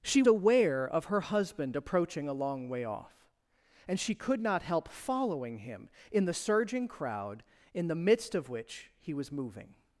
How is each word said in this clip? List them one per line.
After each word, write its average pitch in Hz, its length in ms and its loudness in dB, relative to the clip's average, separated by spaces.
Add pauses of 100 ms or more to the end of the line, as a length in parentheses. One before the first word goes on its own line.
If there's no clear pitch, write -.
She - 240 4
aware 202 600 6
of 160 200 -2
her 202 160 0
husband 160 540 -2
approaching 165 520 0
a 139 60 -4
long 135 340 -4
way 123 160 -4
off, - 440 -8 (580)
and 185 140 -2
she 220 140 -2
could 247 260 -2
not 202 220 0
help 165 260 -2
following 160 720 -4
him 107 300 -12 (220)
in 196 140 2
the 170 100 0
surging 233 540 0
crowd 107 560 -6 (280)
in 175 140 -2
the 160 80 0
midst 208 400 2
of 139 140 -4
which - 500 -10
he 156 160 -8
was 139 160 -6
moving. 113 440 -8 (260)